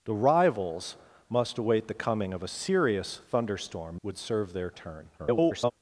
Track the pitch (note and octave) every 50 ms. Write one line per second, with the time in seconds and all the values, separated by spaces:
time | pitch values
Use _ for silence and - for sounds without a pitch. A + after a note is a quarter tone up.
0 | _ - G#2+ G2+ A#2 C3+ D#3 F3 F3+ F3 A#2+ G#2+ F#2 F2 D#2+ F2+ - - - -
1 | - - - - _ _ A2+ B2 A#2+ - - - A2 A2+ A2+ A2 A2 - G#2 -
2 | - A#2+ A2+ G#2+ G2+ F#2 F#2 F2+ F2+ F#2 - - - - F#3+ F#3 E3 B2 G#2 G2
3 | F2+ - - - - _ - A#2+ A#2 G#2+ G2+ F#2 - - - F#2 E2 E2 E2 F2
4 | - G#2 F2+ - - - A#2 G#2+ G#2 F2+ F2 F#2+ F2+ F2 - - - F2 D#2 D#2
5 | - - _ _ - - - - E3 E3 - - - - _ _